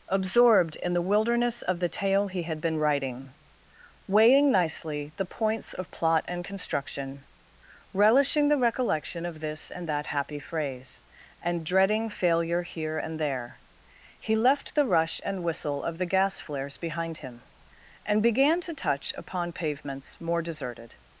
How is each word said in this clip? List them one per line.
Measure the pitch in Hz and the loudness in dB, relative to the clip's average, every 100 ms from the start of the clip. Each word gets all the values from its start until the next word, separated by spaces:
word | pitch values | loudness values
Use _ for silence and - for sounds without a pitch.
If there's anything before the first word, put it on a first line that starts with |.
| - | 0
Absorbed | 196 185 233 240 208 165 - | -2 2 4 6 6 4 -2
in | 180 | 0
the | 175 | 0
wilderness | 175 208 220 240 240 226 | 2 2 2 2 0 0
of | - 175 | -2 0
the | 175 | -2
tale | - 196 196 202 | 0 0 2 0
he | 180 | -2
had | 160 156 | -2 -2
been | 160 156 | 0 2
writing, | 151 143 135 123 135 - _ _ _ - - - - | 2 2 -2 -6 -12 -18 _ _ _ -20 -20 -20 0
weighing | 202 226 269 285 | 6 8 6 6
nicely | 208 165 - 160 147 147 | 4 2 -2 -4 -4 -6
the | - 185 | -6 -6
points | - 220 220 - | 0 0 0 -4
of | - 180 | -8 -8
plot | - 165 165 - | 0 2 2 0
and | 175 | -6
construction, | 175 196 - 147 - - 135 139 - _ _ _ - - _ | -4 -6 -2 -4 -2 -6 -6 -8 -16 _ _ _ -20 -20 _
relishing | 190 208 247 269 302 294 | 2 6 6 4 2 2
the | 285 | 4
recollection | 240 - 240 160 - 170 170 | 2 2 0 0 -2 -6 -6
of | 156 | -4
this | 151 151 - | -4 -4 -6
and | - 165 | -6 -2
that | 147 147 | -2 -2
happy | 147 139 147 | -4 -2 -8
phrase, | - 165 143 127 135 - _ - - _ | -4 -2 -2 -4 -6 -8 _ -20 -20 _
and | 175 175 | -2 -2
dreading | 160 185 196 214 226 | 2 2 4 2 -2
failure | - 180 170 165 170 | 0 2 2 2 -2
here | 175 165 156 156 | -2 -6 -4 -4
and | - 160 | -4 -2
there, | 147 131 120 - _ _ _ - - - | -2 -2 -6 -14 _ _ _ -20 -20 -14
he | - | -2
left | 220 240 285 - | 2 4 2 0
the | - 269 | 0 2
rush | 170 160 - | 2 2 -4
and | - 196 | -4 -2
whistle | 170 156 151 143 | -2 0 -2 -2
of | - 165 | -4 -4
the | 180 | 0
gas | 190 196 - | 2 2 0
flares | - 143 139 - | -4 -4 -4 -6
behind | 165 160 165 160 | -6 -4 -6 -6
him, | 131 120 - - - - - - | -10 -12 -20 -20 -20 -20 -20 -14
and | - 214 | 0 2
began | 226 226 277 349 | 4 4 2 2
to | 349 | -2
touch | 311 175 143 - | -4 -2 -2 -4
upon | - - 185 175 | -10 -6 -4 -4
pavements | - 160 143 143 139 - - | -2 -4 -4 -6 -6 -8 -6
more | 165 170 | -2 -2
deserted. | 165 156 127 117 117 - _ _ | -2 -4 -6 -8 -14 -18 _ _